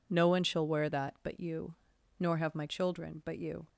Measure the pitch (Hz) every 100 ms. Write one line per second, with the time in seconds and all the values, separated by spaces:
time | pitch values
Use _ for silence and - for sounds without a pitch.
0 | _ 175 175 180 175 170 156 151 151 143
1 | 139 - - - 170 160 170 165 _ _
2 | _ _ 175 165 160 156 147 - 180 175
3 | 160 160 165 165 165 - 160